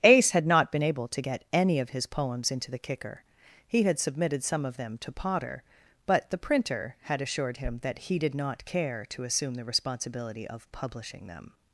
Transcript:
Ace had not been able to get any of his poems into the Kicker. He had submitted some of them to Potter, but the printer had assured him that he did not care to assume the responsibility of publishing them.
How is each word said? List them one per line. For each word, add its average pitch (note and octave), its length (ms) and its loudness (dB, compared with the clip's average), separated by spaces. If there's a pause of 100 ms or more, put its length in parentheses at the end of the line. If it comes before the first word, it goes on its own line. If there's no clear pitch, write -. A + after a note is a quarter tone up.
Ace A#3+ 280 10
had E3 160 2
not E3 240 6
been D3+ 100 0
able C#3+ 260 -2
to - 140 -4
get C3 320 -6
any F3 260 4
of B2+ 120 0
his B2+ 160 -4
poems B2 440 -2
into B2+ 220 -4
the B2+ 60 -6
Kicker. - 460 -8 (440)
He A3+ 160 4
had F3 160 4
submitted C#3+ 440 0
some D3+ 200 0
of B2 140 -4
them A#2 200 -8
to - 140 -10
Potter, C3 500 -4 (440)
but - 240 2
the F3+ 80 -2
printer C#3 640 0
had C#3 200 -2
assured B2+ 360 -4
him B2 240 -4
that C3 180 -4
he F#3 180 -2
did D3 160 0
not C#3 320 -4
care C3 440 -4
to - 140 -8
assume B2 320 -2
the A#2+ 100 -8
responsibility A#2+ 840 -4
of - 240 -12
publishing - 540 -10
them. E2 280 -16 (200)